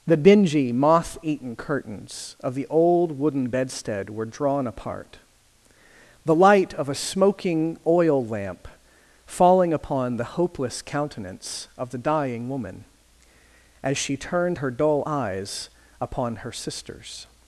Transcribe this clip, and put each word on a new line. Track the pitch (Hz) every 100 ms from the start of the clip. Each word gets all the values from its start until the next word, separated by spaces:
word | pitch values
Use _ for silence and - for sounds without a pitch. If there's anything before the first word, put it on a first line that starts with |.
| -
The | 160
dingy | 156 208 190 151 127
moth | 120 143 165 165 -
eaten | 160 143 123 113
curtains | - 139 - 101 127 - - -
of | 131
the | 127 -
old | 151 170 175 175 139
wooden | 151 139 123
bedstead | 127 131 - - 104 95
were | 107
drawn | 113 - 143 139 123
apart, | - 117 98 - - _ _ _ _ _ _ _ - - _
the | -
light | 160 190 208 175
of | - 139
a |
smoking | 135 - 190 196 196 190 160 160 160 160
oil | 175 165 139
lamp | 113 107 98 87 - - _ _ _ _ -
falling | - 180 185 175
upon | 151 - 139 123 117
the |
hopeless | 117 - 175 - 123 -
countenance | - 147 147 - 92 95 - - - -
of | 123
the | 127
dying | 135 156 135 117 120
woman | 139 95 95 - _ _ _ _ _ _ _ _ _
as | 135 143
she | - 135
turned | - 175 180 170
her | 139
dull | 123 151 147 147
eyes | 147 110 95 101 - - _ _ _
upon | 120 - 120 113
her | 120
sisters. | - - - - - - - - _